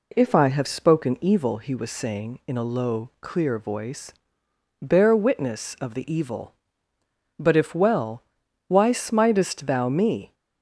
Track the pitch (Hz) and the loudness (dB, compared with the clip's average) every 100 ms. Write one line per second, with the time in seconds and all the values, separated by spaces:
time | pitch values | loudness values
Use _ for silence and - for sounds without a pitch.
0 | _ - 247 175 139 139 135 - 170 156 | _ 0 2 4 4 0 -4 0 2 2
1 | 127 123 175 208 127 110 120 123 113 - | 0 -2 0 2 0 -4 -8 -8 -8 -8
2 | 123 104 110 127 - 123 117 123 123 113 | -6 -6 -8 -12 -8 -6 -4 -4 -4 -4
3 | 117 _ - 180 151 113 107 104 110 143 | -8 _ -8 -4 -2 -4 -6 -8 -8 -12
4 | - _ _ _ _ _ _ _ 139 175 | -16 _ _ _ _ _ _ _ 2 4
5 | 214 226 214 - 131 107 - - 131 131 | 6 4 2 0 -4 -6 -12 -8 -8 -8
6 | 131 160 131 101 101 _ _ _ _ _ | -4 -4 -4 -8 -10 _ _ _ _ _
7 | _ _ _ - 151 156 151 165 202 208 | _ _ _ -2 2 2 2 0 2 2
8 | 110 117 _ _ _ _ _ 185 220 240 | -2 -8 _ _ _ _ _ 4 4 0
9 | - 220 226 202 180 - 139 131 123 143 | 0 2 4 2 0 -4 -4 -2 0 0
10 | 220 117 104 _ _ _ | 0 -2 -10 _ _ _